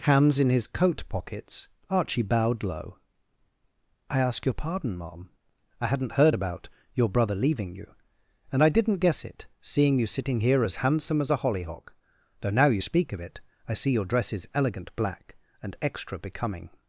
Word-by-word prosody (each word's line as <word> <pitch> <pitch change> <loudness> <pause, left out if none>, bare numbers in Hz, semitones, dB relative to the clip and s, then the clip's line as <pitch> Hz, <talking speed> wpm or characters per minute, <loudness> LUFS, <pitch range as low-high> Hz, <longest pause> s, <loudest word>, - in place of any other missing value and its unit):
Hands 145 0 +5
in 135 -2 +3
his 125 -3 +5
coat 180 +5 -1
pockets, - - -5 0.2
Archie 165 -10 0
bowed 115 +2 -1
low. - - -8 1.1
"I 135 - -1
ask 125 -1 +3
your 130 - 0
pardon, 155 - -6
ma'am. 85 +1 -14 0.5
I - - -3
hadn't 130 -2 -3
heard 150 +3 +5
about, 95 -2 -6 0.3
your 120 -3 +1
brother 105 0 0
leaving 105 - -2
you, 100 +2 -17 0.6
and 135 +3 +2
I 155 - +7
didn't 200 0 0
guess 170 -5 +5
it, - - -13
seeing 145 -2 +3
you 115 - 0
sitting 135 +1 +3
here 130 +2 +2
as 110 -2 0
handsome 155 +2 +4
as 145 +1 0
a 150 - +2
hollyhock, 90 -10 -6 0.5
though 100 - -4
now 135 +6 +5
you 105 -9 +2
speak 170 - +2
of 95 - -8
it, 85 - -14 0.3
I - - -3
see 135 +5 +5
your 110 -4 0
dress 120 +5 +2
is 95 -5 -4
elegant 125 -11 -3
black - - -6 0.3
and - - -10
extra - - -5
becoming. 100 -8 -9
125 Hz, 180 wpm, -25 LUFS, 105-145 Hz, 1.1 s, I